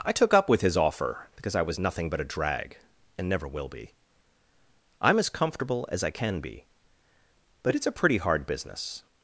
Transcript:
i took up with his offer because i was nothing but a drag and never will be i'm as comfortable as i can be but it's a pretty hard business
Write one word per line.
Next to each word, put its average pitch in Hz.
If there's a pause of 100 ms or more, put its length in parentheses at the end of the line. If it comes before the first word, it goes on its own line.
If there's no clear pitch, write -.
i -
took 226
up 196
with 113
his 90
offer 76
because 98
i 92
was 82
nothing 90
but 76
a 76
drag 73 (400)
and 92
never 87
will 69
be 58 (1120)
i'm 180
as 208
comfortable 139
as 92
i 80
can 98
be 64 (1000)
but 262
it's 285
a 285
pretty 143
hard 80
business - (200)